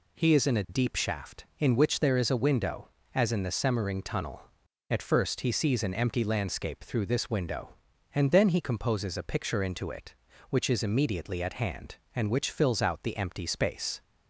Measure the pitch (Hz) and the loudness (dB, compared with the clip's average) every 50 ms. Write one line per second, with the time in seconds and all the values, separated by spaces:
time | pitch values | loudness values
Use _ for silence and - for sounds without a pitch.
0 | _ _ _ - - 165 156 143 - 143 123 107 95 - 90 131 127 120 - - | _ _ _ 0 4 6 6 6 4 4 2 2 0 0 0 0 0 0 0 -2
1 | - - 82 73 - - - - - _ _ _ 151 135 120 117 151 - - - | -2 -2 -4 -4 -8 -14 -18 -20 -20 _ _ _ 2 4 6 4 4 2 4 2
2 | 160 139 131 127 123 - 135 117 110 147 143 117 95 90 71 - - - _ _ | 2 4 4 2 2 2 0 2 2 2 2 2 0 -2 -4 -6 -12 -18 _ _
3 | _ _ - 131 123 104 117 104 92 90 - - - 135 123 120 104 98 95 98 | _ _ 0 0 0 2 2 0 0 -2 -2 0 0 2 2 2 0 0 -2 -4
4 | - - - 101 82 73 - - - - _ _ _ _ _ _ _ _ 117 107 | -4 -4 -4 -4 -4 -4 -10 -12 -18 -20 _ _ _ _ _ _ _ _ -4 -4
5 | - - 165 127 98 - - - - 123 113 - - 147 131 107 113 95 92 110 | 0 2 2 2 2 0 -4 -2 -2 -2 -2 0 0 0 2 2 0 -2 -2 0
6 | 120 117 - 123 110 104 110 104 101 92 - - - 80 71 _ - - - 117 | -2 0 0 0 0 0 0 0 0 -2 -4 -4 -6 -6 -6 _ -12 -4 -2 -2
7 | 101 90 120 120 - - 117 98 90 80 73 - - - - _ _ _ _ _ | 0 0 -2 -2 -2 -2 -2 -2 -2 -2 -4 -6 -8 -12 -18 _ _ _ _ _
8 | _ _ - 147 143 139 151 185 220 196 165 180 - - 120 104 - 123 110 98 | _ _ 0 2 2 6 6 6 6 6 2 2 0 -2 -4 -2 0 -2 -2 0
9 | 104 95 85 95 85 - - - - - - 104 95 95 90 - - 80 60 - | -2 -4 -6 -6 -6 -4 -6 -4 -4 -2 -2 0 0 -2 -2 -4 -6 -6 -6 -10
10 | - - - _ _ _ - - - - - 131 - - 127 107 117 101 104 127 | -12 -18 -20 _ _ _ -20 -20 -10 -2 -2 0 2 2 0 0 0 0 2 2
11 | 151 - 104 85 - - 92 87 87 90 - - 120 95 65 - - - - _ | 2 0 0 -4 -4 -4 -4 -2 -2 -4 -2 -2 -4 -4 -4 -8 -12 -14 -16 _
12 | _ _ _ 127 110 101 110 139 - - - - 156 131 117 - 107 92 85 - | _ _ _ -2 0 0 0 0 -2 -4 0 2 2 2 2 2 0 0 -2 -2
13 | - 117 104 - 98 90 - - 87 - - - - 95 - - - - - - | -6 -6 -4 -4 -4 -4 -4 -6 -6 -6 -2 0 -2 -2 -2 -6 -8 -8 -8 -10
14 | _ _ _ _ _ | _ _ _ _ _